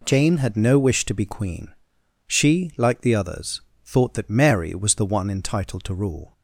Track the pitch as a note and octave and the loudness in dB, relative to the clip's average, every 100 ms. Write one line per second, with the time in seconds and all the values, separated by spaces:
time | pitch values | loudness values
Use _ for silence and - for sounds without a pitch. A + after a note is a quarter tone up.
0 | - C3+ D3+ E3+ C3 G#2 A2+ C#3 C3 A2+ | 2 2 4 2 0 2 4 4 4 0
1 | - G#2+ G#2 - G2 E2 - _ _ _ | -4 -4 -6 -4 -6 -6 -14 _ _ _
2 | _ _ _ - D3 E3+ F3 - A#2+ A#2+ | _ _ _ 2 2 2 -2 0 0 2
3 | B2 A2 F#2 - - - _ _ - C3 | 0 0 -2 -8 -10 -12 _ _ -2 0
4 | B2 - G#2 A2 D3+ G#2+ E2 F2+ G#2 - | 0 -2 -2 4 4 4 -2 -4 -2 0
5 | G2+ G#2 G2 F#2+ - G#2+ F#2+ F#2+ - F#2 | 0 0 -2 -4 -4 -4 -6 -10 -8 -6
6 | G2+ D2 D#2+ _ | -6 -6 -14 _